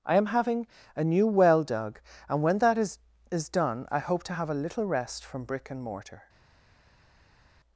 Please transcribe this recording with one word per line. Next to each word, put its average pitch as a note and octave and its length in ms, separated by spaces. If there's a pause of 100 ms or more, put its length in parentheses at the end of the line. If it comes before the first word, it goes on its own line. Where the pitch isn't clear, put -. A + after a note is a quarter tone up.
I D#3+ 120
am G#3 120
having A#3 380 (300)
a D#3 80
new F3 240
well F3 360
dug A2 360 (280)
and C#3+ 140
when E3 160
that A3+ 200
is G#3+ 200 (320)
is E3 200
done C3 420
I D3 80
hope F3 240
to F#3+ 100
have E3 160
a C#3+ 140
little G#3 220
rest C3 380
from C3 200
brick C3 260
and C3 140
mortar. G2+ 400 (1500)